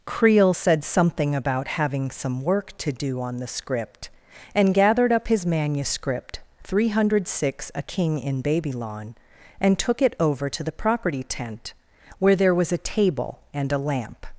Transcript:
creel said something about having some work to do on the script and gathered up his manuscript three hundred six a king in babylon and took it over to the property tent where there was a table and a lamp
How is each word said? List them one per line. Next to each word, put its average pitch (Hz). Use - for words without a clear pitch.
creel 208
said 160
something 156
about 131
having 135
some 127
work 190
to 147
do 127
on 123
the 123
script -
and 190
gathered 214
up 233
his 196
manuscript 147
three 220
hundred 208
six -
a 139
king 156
in 135
babylon 120
and 196
took -
it -
over 143
to -
the 151
property 190
tent -
where 196
there 185
was 175
a 170
table 165
and 139
a 143
lamp 139